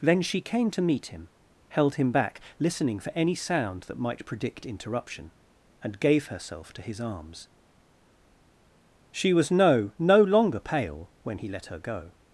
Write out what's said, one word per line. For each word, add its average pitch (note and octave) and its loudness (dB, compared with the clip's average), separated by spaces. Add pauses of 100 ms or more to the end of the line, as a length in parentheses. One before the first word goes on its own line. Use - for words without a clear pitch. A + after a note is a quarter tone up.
Then E3+ 4
she F3 -2
came A#3 0
to - -4
meet E3 0
him, E2 -14 (400)
held C#3+ 2
him C3 0
back, A#2+ -2 (180)
listening C#3 -2
for - -8
any E3+ 0
sound G#2 -4
that - -12
might A#2+ -6
predict - -8
interruption, G#2+ -10 (500)
and G#2 -8
gave D3 4
herself E2 -12
to - -14
his A2+ -10
arms. F2 -10 (1600)
She F#3+ 0
was E3 4
no D3+ 6
no F#3+ 8
longer G3 4
pale E2+ -4 (120)
when G2+ -6
he G#2 -8
let F#2+ -8
her E2+ -12
go. F2 -10 (200)